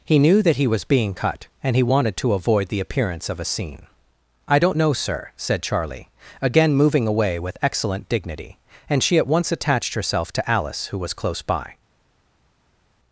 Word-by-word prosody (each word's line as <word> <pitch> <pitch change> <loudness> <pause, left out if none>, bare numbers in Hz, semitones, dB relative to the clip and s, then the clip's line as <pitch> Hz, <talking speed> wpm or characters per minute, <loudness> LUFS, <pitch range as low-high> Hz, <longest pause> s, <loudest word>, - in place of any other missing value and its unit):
He 155 -2 +5
knew 170 +9 +6
that 165 -6 +3
he 140 -2 +2
was 110 -2 0
being 115 -9 +1
cut 90 - -5 0.2
and 130 -2 0
he 130 - +5
wanted 120 -5 +2
to 120 -5 +1
avoid 100 0 +1
the 100 - -2
appearance 95 - -3
of - - -6
a - - -6
scene. - - -5 0.6
"I 145 0 +5
don't 180 -1 +2
know, 155 -1 +3
sir," 130 - -3
said - - -2
Charlie, 65 - -4 0.3
again 150 +3 +4
moving 145 -4 +3
away 105 -5 0
with 90 +1 -8
excellent 105 -8 -2
dignity, 90 -9 -5 0.3
and 140 -3 +2
she 175 - +4
at 160 - +3
once 170 +3 +1
attached 140 -6 0
herself 85 - -2
to - - -2
Alice - - -1
who - - -6
was - - -4
close - - -5
by. - - -4
130 Hz, 190 wpm, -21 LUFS, 100-150 Hz, 0.6 s, knew